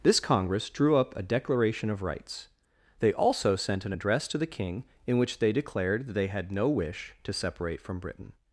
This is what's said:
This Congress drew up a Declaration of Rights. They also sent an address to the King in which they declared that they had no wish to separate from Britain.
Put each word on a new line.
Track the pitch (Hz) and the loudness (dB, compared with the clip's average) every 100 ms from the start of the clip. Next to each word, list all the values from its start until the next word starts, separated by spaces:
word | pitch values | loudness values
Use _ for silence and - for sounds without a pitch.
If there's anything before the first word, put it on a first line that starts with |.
This | 156 220 | 4 4
Congress | - 120 92 98 - | 2 2 2 -2 -4
drew | - 147 | 2 4
up | 143 127 | 4 2
a | - | -4
Declaration | 95 117 - 123 110 110 110 | -2 -2 0 2 2 2 -4
of | 101 | -2
Rights. | 92 - - - - _ _ _ _ _ | -4 -6 -10 -16 -16 _ _ _ _ _
They | 110 | 2
also | - 220 269 110 | 4 2 4 0
sent | 95 - 95 | 0 0 -2
an | 98 | -2
address | 92 101 120 - | -2 0 0 0
to | 151 | -4
the | 160 | -4
King | - 92 92 - _ - | -4 -6 -6 -10 _ 0
in | 123 | 2
which | 120 - | 2 2
they | 110 | 2
declared | 113 - - 92 107 135 | 2 -2 -2 0 0 -2
that | |
they | 101 98 | -2 -2
had | 98 90 | -4 -4
no | 98 123 | 0 0
wish | 135 80 - - - | 0 -2 -6 -14 -12
to | - | -8
separate | 95 92 - 85 82 | -4 -6 -4 -6 -6
from | - 92 | -8 -8
Britain. | 90 - 101 - _ | -8 -12 -16 -20 _